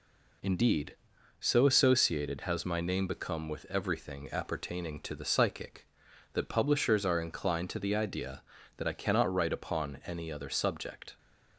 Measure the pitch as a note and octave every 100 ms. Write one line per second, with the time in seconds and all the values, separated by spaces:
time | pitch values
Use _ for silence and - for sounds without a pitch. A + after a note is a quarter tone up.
0 | _ _ _ _ G2+ F2+ A#2+ E2 D2 -
1 | _ _ _ _ - A#2 C#3 - C3 B2+
2 | - D#2 C#2+ C#2+ - F2 F2 E2+ E2+ F#2
3 | F#2 F2 - E2 D#2 D2+ - G2 G2+ -
4 | - C#2+ C#2 F2 - - - F2+ F2 D2+
5 | - D2+ D2+ - A2+ - - - _ _
6 | - - _ F2 D#2 A2+ C3+ C#3+ - G#2+
7 | F#2+ E2+ E2 - F#2+ E2+ F2 G#2+ G2 G#2
8 | G#2+ E2+ C2 C#2 _ - - - E2 D#2+
9 | - G#2+ G#2+ F2+ E2+ D#2+ - E2 D2 C#2+
10 | - E2+ E2 D2 - - G2+ D#2 - -
11 | - - _ _ _